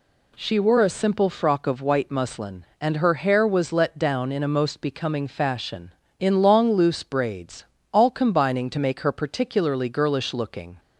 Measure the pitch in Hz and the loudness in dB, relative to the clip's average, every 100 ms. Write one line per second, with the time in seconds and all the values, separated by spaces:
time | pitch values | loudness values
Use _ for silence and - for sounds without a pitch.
0 | _ _ _ - - 214 202 240 196 - | _ _ _ -12 -2 2 4 4 2 2
1 | 214 208 190 - 160 143 - 127 139 143 | -2 2 0 2 0 0 -2 -2 0 0
2 | - 139 127 - 101 92 - _ 156 151 | 0 -4 -4 -6 -10 -12 -18 _ -4 0
3 | 175 151 190 202 220 190 170 165 165 143 | 0 0 2 2 4 0 0 0 0 0
4 | 151 131 131 139 147 147 147 - 147 - | -2 0 -2 -2 0 0 -2 -4 -8 -6
5 | 160 147 143 - 139 120 - 90 87 _ | -6 -4 -6 -2 -2 -2 -8 -12 -14 _
6 | _ _ 190 190 196 220 233 202 170 165 | _ _ 0 4 6 6 4 4 2 0
7 | - 131 120 95 87 - _ _ _ 202 | -4 -4 -4 -6 -14 -20 _ _ _ 2
8 | 247 - 254 165 135 127 127 147 135 127 | 2 2 2 2 2 0 -4 -2 -2 0
9 | 147 - 147 - 247 208 160 135 123 123 | -2 -2 -8 -4 -2 0 0 -2 -2 0
10 | 147 139 123 120 110 - 85 90 _ | 0 0 -4 -6 -6 -8 -14 -20 _